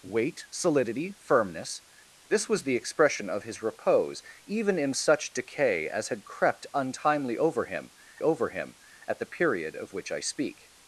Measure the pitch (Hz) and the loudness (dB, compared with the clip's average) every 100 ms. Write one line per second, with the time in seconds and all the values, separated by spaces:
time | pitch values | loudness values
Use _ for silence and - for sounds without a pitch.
0 | 92 110 131 - - - 180 143 120 117 | 0 0 0 -4 -12 -2 2 4 2 -2
1 | 180 196 - 139 98 82 117 - - - | -6 -10 4 4 4 -4 -10 -12 -14 -20
2 | - - - 214 - 202 135 120 - - | -20 -20 0 0 2 -2 2 0 -2 4
3 | 147 - 98 101 110 104 110 - 196 135 | 4 4 -4 -6 -6 -4 -6 -2 4 4
4 | 76 71 - - - 208 202 185 139 131 | 4 -6 -14 -20 -6 -2 0 0 0 0
5 | - 151 - - - - 135 87 78 104 | 4 4 2 -6 -6 0 2 2 -2 -4
6 | - 113 - - 170 - - 143 131 - | -6 -8 -8 0 0 0 -4 -2 -2 0
7 | 151 151 131 117 160 123 92 85 64 - | 0 0 0 2 2 2 -2 -6 -8 -20
8 | - - 151 156 107 92 67 - - - | -20 -2 0 2 -2 -2 -8 -12 -20 -14
9 | - 107 - - 170 95 78 - 107 95 | -8 -6 -6 0 0 0 -4 -8 -8 -8
10 | - 76 - - 123 - - - | -6 -6 -6 -4 -6 -6 -20 -20